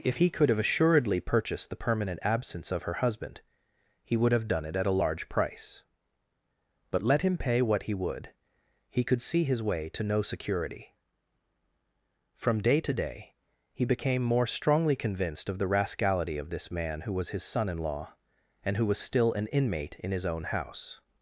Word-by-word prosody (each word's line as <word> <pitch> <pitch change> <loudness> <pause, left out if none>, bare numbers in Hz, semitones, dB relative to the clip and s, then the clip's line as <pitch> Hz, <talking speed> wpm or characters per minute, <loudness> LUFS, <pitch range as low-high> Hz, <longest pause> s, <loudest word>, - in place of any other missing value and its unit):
If 125 -1 0
he 175 +1 +5
could 155 -3 +3
have 115 -4 +3
assuredly 135 - +4
purchased - - -1
the - - -7
permanent 105 -7 -2
absence 105 -5 -2
of - - -2
her 85 - -4
husband, 120 -1 -3 0.6
he 120 - 0
would 120 +1 +3
have 115 -2 +2
done 80 -8 0
it 80 +4 -5
at 95 - 0
a 95 0 +2
large - - -1
price. - - -3 1.1
But - - +1
let 135 - +4
him 185 -1 +2
pay 125 -5 +1
what 105 -4 +1
he 105 - -3
would, 95 - -5 0.6
he 125 - 0
could 120 0 +1
see 170 +6 +4
his 130 -5 0
way 80 -7 -2
to 110 - -4
no 105 0 +1
security. - - -4 1.4
From 115 -3 0
day 130 +8 +5
to 140 -4 -2
day - - -6 0.4
he 125 - 0
became 125 +1 +1
more 120 0 +3
strongly 150 +4 +3
convinced 95 - -3
of 95 - -4
the 95 - 0
rascality 95 -5 +1
of 75 +2 -7
this 85 - -4
man 80 -3 -4
who 100 - -5
was 90 -1 -2
his 95 -2 -3
son 110 -1 +1
in 85 -2 -4
law, 75 -2 -5 0.5
and 100 +1 -1
who 115 - +2
was 100 0 +2
still 115 -3 +3
an 105 +1 -2
inmate 110 - -1
in 95 - -5
his 95 0 -2
own 80 -2 -3
house. - - -5
110 Hz, 190 wpm, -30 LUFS, 95-125 Hz, 1.4 s, he